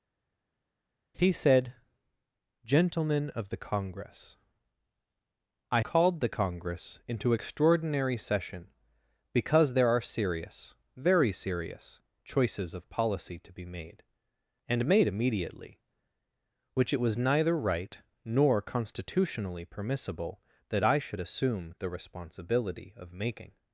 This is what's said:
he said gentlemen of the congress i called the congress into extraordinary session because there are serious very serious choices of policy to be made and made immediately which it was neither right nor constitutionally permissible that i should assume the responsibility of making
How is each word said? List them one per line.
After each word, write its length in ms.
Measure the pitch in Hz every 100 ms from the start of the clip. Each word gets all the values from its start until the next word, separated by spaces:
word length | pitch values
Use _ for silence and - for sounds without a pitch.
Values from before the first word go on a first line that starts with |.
| _ _ _ _ _ _ _ _ _ _ _ -
he 140 | 185
said 400 | 175 147 131 127 - _ _ _ _ _ _ _ _ 110
gentlemen 640 | 139 180 - 156 147 147
of 180 | - 101
the 80 | -
congress 800 | - 104 98 95 - - - - _ _ _ _ _ _ _ _ _ _ _ _ _
i 80 | 120
called 380 | - 165 180 170
the 140 | 120
congress 680 | - 95 87 87 85 - - -
into 280 | 117 123
extraordinary 840 | 117 - - 156 170 160 143 131
session 540 | 120 - 104 - 90 85 _ _ _ _ _ _
because 400 | 123 - 156 147
there 160 | 127 120
are 100 | 120
serious 760 | - - 98 82 80 - - _ _
very 380 | - 147 185 120
serious 680 | 92 98 87 85 90 - - _ _
choices 500 | - 139 123 - 87
of 160 | 87 _
policy 480 | - 113 98 - 87
to 120 | -
be 140 | 92
made 380 | 87 87 80 - _ _ _ _ _ _ -
and 160 | 120
made 240 | 123 202 131
immediately 720 | 98 123 107 82 - 90 - _ _ _ _ _ _ _ _ _
which 180 | - 131
it 80 | 131
was 160 | 120 110
neither 400 | 127 147 160 170
right 420 | 107 85 95 - _ _
nor 380 | 113 120 143 107
constitutionally 1040 | - 120 110 - - 185 190 - 95 87
permissible 760 | 87 - 104 139 - 85 85 92 _ _ _
that 160 | 107
i 120 | 107 147
should 220 | - 95
assume 560 | 87 - 131 104 85 -
the 100 | 92
responsibility 1040 | 87 - 92 87 - 87 120 107 85 95
of 160 | - 90
making 400 | 90 113 - 87 _ _